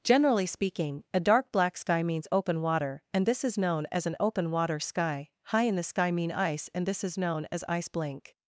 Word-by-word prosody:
Generally 245 -6 +6
speaking, 170 -6 -3
a 185 - +4
dark 230 +8 +5
black 180 -3 +2
sky 170 -1 +1
means 165 -2 -2
open 180 -4 +1
water, 160 -3 -1
and 190 +1 +2
this 240 +3 +2
is 240 -6 -1
known 170 -5 +1
as 175 -1 -1
an 170 - -2
open 200 -5 +1
water 165 -2 0
sky; 150 -2 -2 0.2
high 225 +1 +3
in 225 -4 +2
the 175 - -1
sky 180 +1 +1
mean 170 -1 -1
ice, 165 -5 -1
and 180 +1 -2
this 195 +1 -2
is 185 -2 -4
known 165 -4 -2
as 175 - -4
ice 170 -1 -2
blink. 150 -5 -6
175 Hz, 215 wpm, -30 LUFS, 165-195 Hz, 0.2 s, Generally